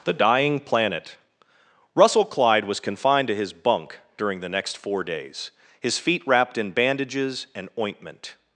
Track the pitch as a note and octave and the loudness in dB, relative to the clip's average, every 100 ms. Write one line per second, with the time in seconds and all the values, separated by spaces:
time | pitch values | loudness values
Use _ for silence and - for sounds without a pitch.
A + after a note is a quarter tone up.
0 | - - G#2 B2+ C#3+ C#3+ - A#2 G#2+ E2 | -4 2 4 4 2 -2 0 0 0 -2
1 | - - _ _ _ _ _ _ _ - | -10 -20 _ _ _ _ _ _ _ 4
2 | A3 A3+ G3+ - A#2 G#2+ G2+ G2+ - G2+ | 6 6 0 2 4 4 2 -4 -4 -2
3 | C#3 C#3 B2 G#2 G2 - B2 G2 D2+ - | 2 2 0 -2 -4 -2 0 0 -2 -20
4 | _ - G#2 F#2+ F2+ F#2+ - - G#2 G2 | _ -6 -4 -4 -4 -4 -6 -10 -6 -4
5 | F2 D#2 C#2 - - _ _ _ B2 - | -4 -8 -10 -14 -16 _ _ _ -6 -4
6 | - F3 C#3 B2 B2+ A#2 G2+ F2+ B2 C#3 | -2 -4 2 2 2 -4 -4 0 0 -2
7 | C3 C3+ C3+ B2+ - G2+ F#2+ - G#2 - | -4 -4 -4 -6 -12 -14 -12 -6 -6 -6
8 | E2+ - - - _ | -18 -16 -20 -20 _